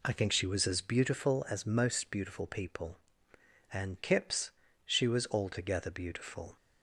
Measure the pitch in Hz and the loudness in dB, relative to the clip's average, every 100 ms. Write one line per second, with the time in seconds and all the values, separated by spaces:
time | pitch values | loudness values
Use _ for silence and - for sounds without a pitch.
0 | - - 104 - 92 101 - 90 - 120 | -2 2 2 2 2 0 0 0 2 4
1 | 131 131 143 135 - 104 107 113 123 - | 4 2 2 2 0 -4 0 2 4 0
2 | - 101 95 - 101 - 90 - 82 - | -2 -4 -4 -6 -6 -4 -6 -6 -8 -10
3 | _ _ _ - _ _ _ 95 98 92 | _ _ _ -20 _ _ _ -4 -4 -6
4 | - 196 - - - _ _ _ - - | 2 2 4 -6 -6 _ _ _ -2 2
5 | 123 120 123 107 95 - 92 90 87 90 | 4 2 2 0 0 -4 -2 -2 -2 -6
6 | 90 - - - - - _ _ | -8 -8 -10 -10 -12 -16 _ _